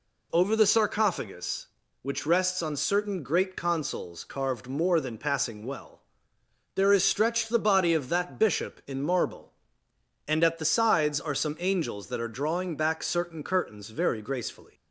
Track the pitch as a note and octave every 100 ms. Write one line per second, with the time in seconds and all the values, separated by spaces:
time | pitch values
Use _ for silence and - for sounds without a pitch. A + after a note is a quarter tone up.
0 | _ _ _ E3+ G3 G#3+ G#3 A3+ G#3+ G#3
1 | G#3 - G#2+ F2+ - - - _ _ _
2 | C3+ C3+ D3 F3 F3+ - D#3+ C#3+ - G3+
3 | G#3 G3 B2+ E3+ F#3+ - E3+ E3 C#3+ A2+
4 | F2+ E2+ - C#3 C3+ A#2+ B2 C#3 F3+ E3+
5 | C3 A2 D3 C#3 - G#2+ A2 B2+ D#2 E2+
6 | _ _ _ _ _ _ _ - G3 G3+
7 | - - A3+ A3 - A3+ F3+ F#3+ F3 D#3+
8 | B2+ F3 F3 B2 G#3+ - G#2+ - - C3+
9 | D3 F3+ C#3+ F2 D2+ _ _ _ _ _
10 | _ _ - D#3 E3 E3 D3+ - A3+ F3+
11 | D3+ D3 D#3 C3+ D#3 D3 F#3 F#3+ B2+ G#2
12 | F#2+ A#2+ A#2 A2 D3+ E3+ F#3 C#3+ D#3 D#3+
13 | - F3 F3 E3 C#3 F#3 - G#2+ G#2 A2+
14 | E3+ A2+ G#2+ C3 A2 - E2+ _ _